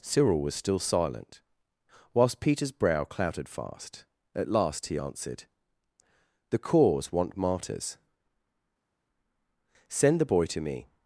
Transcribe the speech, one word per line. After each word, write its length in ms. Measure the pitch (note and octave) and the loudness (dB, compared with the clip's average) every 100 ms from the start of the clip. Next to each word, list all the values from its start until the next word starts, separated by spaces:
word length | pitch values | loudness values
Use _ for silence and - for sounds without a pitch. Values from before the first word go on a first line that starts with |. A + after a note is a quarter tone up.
Cyril 400 | - D3 C3+ D#2+ | 0 2 4 2
was 140 | C#2+ | 0
still 240 | - - F#2+ | -4 -2 -2
silent; 600 | - F#2+ D#2 A1+ G1+ - _ _ _ _ _ - _ | 0 0 0 -4 -16 -20 _ _ _ _ _ -20 _
whilst 260 | A#2+ B2 - | 2 4 4
Peter's 320 | - D3 C#3 | 0 0 -4
brow 340 | - F#2+ D#2 | 0 0 2
clouded 420 | C#2+ - F2 D#2 C2+ | -2 -4 -4 -4 -10
fast. 580 | - G#1 - - - _ _ _ | -10 -10 -12 -18 -20 _ _ _
At 120 | - - | -8 0
last 400 | G#2+ E2+ C#2+ - | 0 0 -4 -6
he 100 | D2 | -6
answered 500 | C#2+ - C2+ A#1+ - _ _ _ _ _ _ _ _ _ _ | -6 -10 -12 -12 -16 _ _ _ _ _ _ _ _ _ _
'The 80 | A#2 | -4
cause 520 | - E3 A#2+ C#2 - | 2 4 6 4 -2
want 260 | E2+ F2 G2 | -2 -2 -2
martyrs. 600 | F#2 F#2 - - - - _ _ _ _ _ _ _ _ _ _ _ _ _ _ _ _ _ _ _ | -2 -2 -6 -10 -10 -14 _ _ _ _ _ _ _ _ _ _ _ _ _ _ _ _ _ _ _
Send 320 | - C#3+ E3 | 2 4 4
the 60 | D3 | 2
boy 200 | F#2 E2 | 2 2
to 160 | E2+ | -4
me. 260 | D#2 B1+ - _ | -6 -8 -12 _